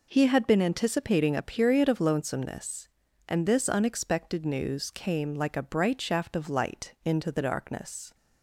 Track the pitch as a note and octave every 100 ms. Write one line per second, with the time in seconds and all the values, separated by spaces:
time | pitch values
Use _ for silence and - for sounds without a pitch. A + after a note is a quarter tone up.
0 | _ C4+ C4+ C4 A3+ G#3 F3+ E3+ A#3 C#4+
1 | - F3+ D3+ C#3+ - - A#3 C4+ C#4 A#3
2 | D#3+ D3+ - C3 C3 - - - - _
3 | _ _ - F#3+ E3+ B3+ - G3+ A3+ -
4 | - E3 - F3 D3+ C3+ C3+ C#3 - -
5 | - D#3+ D3 D3 D3 D3 C3+ D#3 G3 C4
6 | - E3+ E3 E3+ D#3 C#3 A#2+ - - _
7 | E3 D#3+ D#3+ D3+ C3+ - - - - -
8 | - _ _ _